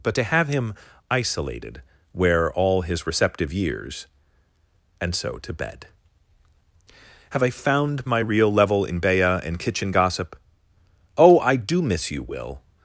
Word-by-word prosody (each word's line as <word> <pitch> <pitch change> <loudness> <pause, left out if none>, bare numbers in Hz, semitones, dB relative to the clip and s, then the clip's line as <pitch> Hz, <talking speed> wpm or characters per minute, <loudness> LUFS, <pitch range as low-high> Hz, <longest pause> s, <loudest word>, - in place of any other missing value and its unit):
But - - -2
to 130 - +1
have 165 +6 +2
him 135 -6 -3 0.4
isolated 125 -2 -3 0.3
where 85 -2 +2
all 95 0 +1
his 85 -1 -5
receptive - - -1
years 95 -1 -6 0.9
"And 85 0 -4
so - - -4
to - - -11
bed. - - -11 1.4
"Have 140 - -2
I 125 - +4
found 140 +1 -1
my 120 -2 +1
real 110 -1 +2
level 105 -1 +3
in 90 -1 -5
Bea 95 +1 +3
and 90 -2 0
kitchen 100 +2 -3
gossip? 90 -2 0 0.8
"Oh, 170 +2 +10
I 130 +2 +2
do 150 - -1
miss 90 - -2
you, 70 -2 -7
Will. - - -11
105 Hz, 145 wpm, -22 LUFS, 90-130 Hz, 1.4 s, Oh